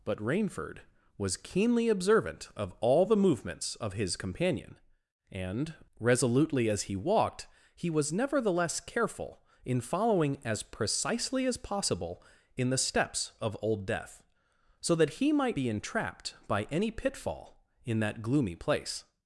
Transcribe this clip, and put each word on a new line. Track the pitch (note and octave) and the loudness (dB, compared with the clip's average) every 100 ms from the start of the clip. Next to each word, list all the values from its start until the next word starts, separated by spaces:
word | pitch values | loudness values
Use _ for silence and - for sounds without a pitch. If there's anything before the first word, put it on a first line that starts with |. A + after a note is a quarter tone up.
But | - G2+ | -4 -2
Rainford | G#2+ F3+ G#3 - D#2+ - - _ _ - | 0 0 0 -4 -10 -12 -20 _ _ -4
was | G2 - | -2 -2
keenly | - F3+ A#3 A#3 A#3 | -2 0 4 4 2
observant | G3+ F3+ A3 D#3+ - - | 2 4 4 4 -8 -14
of | - G2 - | -6 -8 0
all | A2+ C#3+ | 4 4
the | F#3+ G#3+ | 6 6
movements | G3 B2 F#2 - - | 6 4 -2 -6 -8
of | - A2+ | -6 -6
his | F#2+ G2 | -2 -2
companion; | G#2+ F#2+ F2+ F3+ B2 - - _ _ _ _ _ | -2 -6 -2 0 0 -6 -20 _ _ _ _ _
and, | F#2+ F#2 G#2+ E3 - - - | -8 -6 -4 -6 -8 -20 -2
resolutely | A2+ B2 B2+ B2+ D#3 C3+ A2+ | 2 4 4 4 4 2 2
as | G#2 | 0
he | - | -2
walked, | G2 C3 G#3+ A2 - - - _ | -4 2 2 2 -2 -18 -20 _
he | - E3+ | -8 -2
was | D3+ D3 | 0 0
nevertheless | G3 C#4 D4 A3 F3 E3+ - | -2 0 0 2 0 0 -4
careful | - - G#3 - D#2 - _ _ | -4 -2 -2 -2 -10 -12 _ _
in | - B2 | -2 -2
following | - F3 A#3 G3 D3 C#3 | 0 0 2 4 2 0
as | A2+ G#2+ | -2 -4
precisely | - - A2 - - A#3 - C4 | -6 -4 -2 0 0 -2 -2 -2
as | C4 B3 | -2 -4
possible | - G3+ - F#2 F2 F2+ - - _ - | -4 -4 -2 -2 -4 -8 -14 -20 _ -2
in | B2+ | 0
the | C3 | 2
steps | - A#3+ - - - _ | 2 0 0 -2 -6 _
of | A2+ G2+ | -6 -2
Old | A2 G#2+ | -2 -2
Death, | G2 G2+ - - _ _ _ _ _ _ | -2 -4 -6 -18 _ _ _ _ _ _
so | - | 0
that | E3 D#3 | 4 4
he | - D4+ | 4 2
might | D4 C4 C#3 | 4 2 0
be | B2 | 0
entrapped | G#2 - A3+ B2 - - - - | -2 -4 -4 -4 -8 -14 -14 -4
by | G#2 | -2
any | G#2+ D#3 A3 | 0 -2 -2
pitfall | A3 C4+ C4+ - - - _ _ _ - | -2 -4 -4 -8 -8 -14 _ _ _ -4
in | A2 | -2
that | G#2+ - | -2 -4
gloomy | A2 D3 G#2+ E2 | -2 0 0 -4
place. | - A2 - - - _ | -2 -2 -4 -12 -14 _